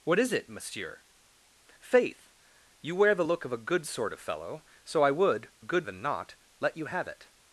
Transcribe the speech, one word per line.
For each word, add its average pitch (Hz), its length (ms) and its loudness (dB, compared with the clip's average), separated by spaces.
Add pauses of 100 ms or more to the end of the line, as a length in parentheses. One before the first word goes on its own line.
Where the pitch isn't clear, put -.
"What 175 160 2
is 247 140 2
it, 127 160 -4
Monsieur?" 98 540 -12 (760)
"Faith! - 500 2 (520)
you 160 140 -6
wear 208 180 6
the 180 100 2
look 165 220 0
of 131 80 -6
a 120 60 -2
good 156 280 -2
sort 101 280 -4
of - 60 -14
fellow, 90 440 -8 (200)
so - 180 2
I 143 100 6
would, 143 480 2
good 160 280 -2
than 95 200 -12
not, 123 340 -6 (240)
let 151 180 -2
you 156 80 -6
have 180 220 -6
it. - 200 -16 (240)